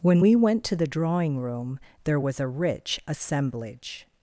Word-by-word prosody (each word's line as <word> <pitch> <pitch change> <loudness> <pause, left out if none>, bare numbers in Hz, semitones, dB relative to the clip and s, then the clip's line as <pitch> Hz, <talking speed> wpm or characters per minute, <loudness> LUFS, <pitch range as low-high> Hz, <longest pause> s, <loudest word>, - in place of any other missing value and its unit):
When 180 +1 +6
we 210 +5 +8
went 225 -1 +4
to 200 - -1
the 165 -2 +1
drawing 165 -1 -1
room 125 +1 -6 0.2
there 150 -2 +1
was 135 0 -3
a 135 - -1
rich 160 +8 -2
assemblage. 135 -7 -5
150 Hz, 170 wpm, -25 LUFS, 130-175 Hz, 0.2 s, we